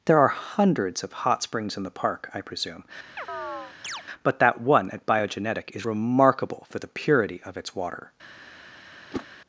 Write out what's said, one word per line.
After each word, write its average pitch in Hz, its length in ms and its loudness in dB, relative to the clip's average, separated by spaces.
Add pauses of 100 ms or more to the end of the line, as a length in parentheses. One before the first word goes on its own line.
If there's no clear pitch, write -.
There 160 120 6
are 135 120 8
hundreds 151 720 0
of - 80 -10
hot - 320 0
springs 107 340 -6
in 101 60 -6
the 92 80 -8
park, - 420 -4
I 101 80 -6
presume, - 440 -10 (1400)
but - 160 0
that 123 200 4
one 117 300 2
at - 160 -12
Biogenetic 107 680 -2
is 104 100 -8
remarkable 120 880 2
for - 100 -10
the - 80 -10
purity 101 560 0
of 95 140 -12
its - 180 -12
water. - 380 -8 (1400)